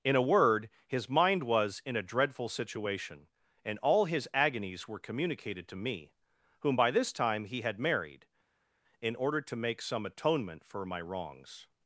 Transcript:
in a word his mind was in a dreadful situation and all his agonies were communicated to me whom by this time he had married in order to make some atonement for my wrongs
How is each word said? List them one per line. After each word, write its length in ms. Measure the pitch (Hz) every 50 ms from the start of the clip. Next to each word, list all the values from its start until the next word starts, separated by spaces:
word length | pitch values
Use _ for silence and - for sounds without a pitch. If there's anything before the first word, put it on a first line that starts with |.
| _
in 120 | 135 135
a 60 | 131
word 500 | 123 131 190 208 156 117 110 107 110 110 _ _ _
his 220 | _ 131 127 110 -
mind 340 | 131 156 175 190 196 185 143
was 400 | 117 117 110 107 101 98 - _
in 100 | 139 123
a 80 | 110 98
dreadful 460 | 92 113 123 139 139 131 - 123 113
situation 760 | - - 117 - - 113 104 104 98 92 - - 82 73 73 _ _ _ _ _ _ _ _
and 140 | 113 107 -
all 260 | - 139 170 214 208
his 220 | 160 165 147 117 - -
agonies 540 | 135 143 156 127 113 101 95 92 85 -
were 100 | - 110
communicated 720 | 98 - - 107 127 170 175 139 - - 110 98 90 85
to 80 | - -
me 380 | 92 107 131 117 85 76 - _ _ _ _ _ _ _ _ _ _
whom 180 | - 147 131
by 160 | 120 120 120
this 200 | 143 226 262 -
time 340 | - - 131 113 107 107 107
he 160 | 95 123 127
had 180 | - 113 104 101
married 460 | 127 170 156 104 82 76 69 64 - _ _ _ _ _ _ _ _ _ _ _ _ _ _ _
in 140 | 117 113 113
order 260 | - 127 143 151 151
to 140 | 143 - 127
make 280 | 117 113 117 113 - -
some 220 | - 127 113 104
atonement 580 | 95 - - - 151 165 147 107 90 80 78 _
for 200 | - - 101 95
my 160 | 92 90 87
wrongs 680 | 85 85 95 92 85 76 67 65 67 - - - - _ _ _ _